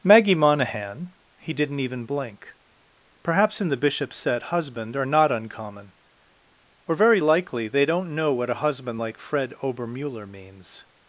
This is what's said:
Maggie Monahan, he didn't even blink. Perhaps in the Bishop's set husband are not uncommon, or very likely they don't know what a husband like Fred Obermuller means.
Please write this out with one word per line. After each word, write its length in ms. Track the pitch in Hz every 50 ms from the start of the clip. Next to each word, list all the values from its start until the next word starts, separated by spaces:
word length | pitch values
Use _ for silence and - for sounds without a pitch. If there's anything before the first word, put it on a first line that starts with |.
| -
Maggie 300 | 185 208 226 214 202 185
Monahan, 800 | 156 151 147 147 147 131 120 - 107 104 101 101 131 180 180 _ _ _ _ _
he 160 | _ - - 147
didn't 260 | 135 147 135 143 139
even 260 | 131 123 127 123 117
blink. 500 | 113 139 143 135 117 101 - - - - _ _ _ _ _ _ _ _ _ _ _ _ _
Perhaps 380 | _ 170 165 185 214 214 - -
in 80 | 202
the 80 | 165 143
Bishop's 400 | 120 135 143 - - 143 - -
set 280 | - - 143 123 120 -
husband 520 | - 175 175 160 139 120 117 110 110 120
are 80 | 139 135
not 260 | 131 151 156 156 147
uncommon, 640 | 131 113 113 113 - - 110 104 101 101 101 101 _ _ _ _ _ _ _ _ _ _ _ _ _ _ _ _ _ _ _
or 80 | - 165
very 240 | 151 208 233 226
likely 500 | 196 151 156 156 175 180 - - 120 113
they 160 | 107 113 143 143
don't 300 | 147 165 180 190 170 151
know 180 | 156 160 151
what 160 | 135 120 123
a 140 | 120 117 -
husband 400 | 151 151 143 127 131 127 113 113
like 180 | 113 113 110
Fred 360 | - - - - 139 135 120 - - -
Obermuller 680 | 135 123 123 120 113 120 131 143 143 123 110 104 98
means. 560 | 98 98 95 95 95 95 90 - - - - _ _ _ _